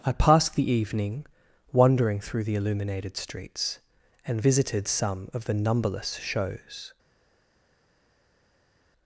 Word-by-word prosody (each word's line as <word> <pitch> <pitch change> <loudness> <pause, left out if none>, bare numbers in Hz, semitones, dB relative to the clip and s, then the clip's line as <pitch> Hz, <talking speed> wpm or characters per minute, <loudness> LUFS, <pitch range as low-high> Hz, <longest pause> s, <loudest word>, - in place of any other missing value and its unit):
I 130 - 0
passed 155 +3 +5
the 135 -2 +1
evening 110 +3 -2 0.4
wandering 125 -5 +5
through 110 +1 -5
the 110 -1 -2
illuminated 100 -2 -4
streets, - - -5 0.5
and 115 -4 -3
visited 130 -5 +2
some 95 -3 -1
of 125 -2 -6
the 110 -3 -3
numberless 105 -2 -1
shows. - - -6
110 Hz, 105 wpm, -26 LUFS, 100-130 Hz, 0.5 s, passed